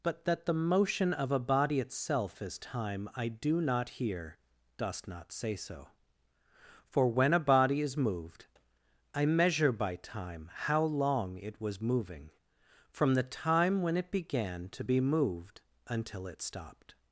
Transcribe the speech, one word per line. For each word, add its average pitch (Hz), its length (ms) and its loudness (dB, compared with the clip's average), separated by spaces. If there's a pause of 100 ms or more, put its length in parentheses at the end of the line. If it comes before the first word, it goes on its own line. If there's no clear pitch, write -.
But - 220 -4
that 170 200 0
the - 80 2
motion 180 600 2
of 135 180 -2
a 139 80 2
body 135 400 2
itself 120 640 -4
is 95 160 -8
time 104 580 -4
I 120 120 -2
do 147 340 0
not 123 280 0
hear; 90 480 -4 (400)
dost 98 300 -6
not 87 240 -10
say 110 240 -4
so. 76 340 -12 (960)
For 131 220 2
when 127 260 4
a 175 60 4
body 135 420 4
is 139 160 -4
moved, 90 480 -2 (680)
I 147 120 0
measure 156 480 2
by 98 240 -2
time 85 560 -10
how 156 300 0
long 139 540 0
it 101 220 -10
was 104 220 -4
moving 95 500 -2 (580)
from 135 260 2
the 127 80 2
time 170 580 2
when 170 160 0
it 180 140 -4
began 95 580 -2
to - 140 -10
be 127 180 2
moved 131 640 0 (260)
until 113 400 -4
it - 140 -12
stopped. - 520 -12 (180)